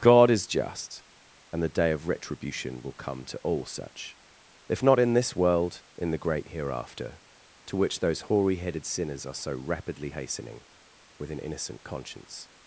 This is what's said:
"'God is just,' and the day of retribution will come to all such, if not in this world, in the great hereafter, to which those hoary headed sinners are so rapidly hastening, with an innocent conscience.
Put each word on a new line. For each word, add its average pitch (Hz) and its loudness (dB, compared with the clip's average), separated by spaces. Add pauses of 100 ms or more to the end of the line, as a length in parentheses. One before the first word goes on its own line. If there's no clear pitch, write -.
"'God 120 10
is 110 2
just,' - -6 (480)
and 82 -2
the 80 -2
day 82 4
of 78 -2
retribution 67 -6
will 65 -8
come 65 -10
to - -10
all 78 -2
such, - -14 (520)
if - 0
not 131 8
in 120 4
this 120 2
world, 87 2 (160)
in 85 -2
the 80 -2
great 78 -2
hereafter, 65 -8 (440)
to - -8
which 95 0
those 82 0
hoary 98 2
headed 85 -6
sinners 73 -6
are 67 -10
so - -6
rapidly 71 -6
hastening, 57 -10 (520)
with 73 -8
an 73 -8
innocent 71 -10
conscience. - -14 (180)